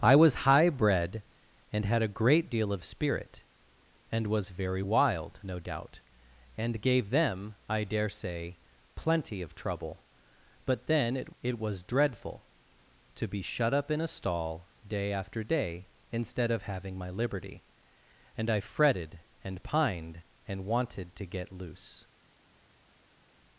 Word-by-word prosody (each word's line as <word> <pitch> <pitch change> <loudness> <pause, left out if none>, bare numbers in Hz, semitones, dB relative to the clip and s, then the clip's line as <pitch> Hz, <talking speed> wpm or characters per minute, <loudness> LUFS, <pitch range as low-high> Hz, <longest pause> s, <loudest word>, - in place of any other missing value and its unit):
I 125 +6 +10
was 155 -4 +8
high 140 +6 +9
bred 105 - +2 0.5
and 105 0 0
had 115 +3 +3
a 110 - +3
great 120 +10 +4
deal 110 -3 +1
of 95 - -4
spirit, - - -3 0.7
and 115 0 0
was 105 -2 0
very 95 0 -2
wild, 95 0 +2
no 95 -2 -6
doubt, - - -8 0.5
and 115 -1 -3
gave 125 -5 +4
them, 110 - +1
I 110 0 0
dare 105 +1 0
say, 90 -4 -5 0.4
plenty 160 - 0
of 85 - -9
trouble, - - -5 0.6
but 130 -1 0
then 135 -5 +3
it - - -5
it 120 -2 -2
was 105 -4 -2
dreadful 130 +7 0 0.7
to - - -3
be 100 - -4
shut 115 +5 0
up 145 +1 +2
in 155 +1 +1
a 165 - -1
stall 85 - -3 0.2
day 100 -1 -2
after 100 +3 -4
day 95 - -1 0.3
instead 120 +1 0
of 115 - 0
having 95 -2 -6
my 90 0 -6
liberty, 100 0 -4 0.7
and 110 +1 0
I 105 - +3
fretted 95 - +2 0.2
and 95 -1 -7
pined 85 - 0 0.2
and 95 -1 -6
wanted 105 -5 -2
to 100 - -7
get 90 +1 -7
loose. 90 -1 -10
105 Hz, 145 wpm, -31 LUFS, 95-120 Hz, 0.7 s, I